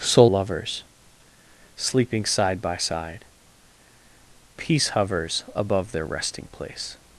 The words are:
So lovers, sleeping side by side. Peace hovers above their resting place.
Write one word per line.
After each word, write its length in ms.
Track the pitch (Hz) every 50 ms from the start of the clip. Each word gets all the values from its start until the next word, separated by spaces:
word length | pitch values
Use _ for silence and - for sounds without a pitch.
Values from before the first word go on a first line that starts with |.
| -
So 220 | - - 131 120
lovers, 560 | 113 95 98 98 104 87 80 - - - - - - - - - - - - - - - - - - - - - - -
sleeping 520 | - - - - 131 120 - - 110 101
side 340 | - - - 101 92 92 90
by 160 | - 87 87
side. 480 | - - - 80 82 82 82 82 - - - - - - - - - - - - - - - - - - - - - - - - - - - - -
Peace 300 | - - 165 143 - -
hovers 540 | - 110 101 98 98 85 80 80 - - - - -
above 340 | - 107 101 104 95 90 -
their 140 | - 80 80
resting 400 | - - 73 - - - - - - -
place. 400 | - - - - - - - - - - - -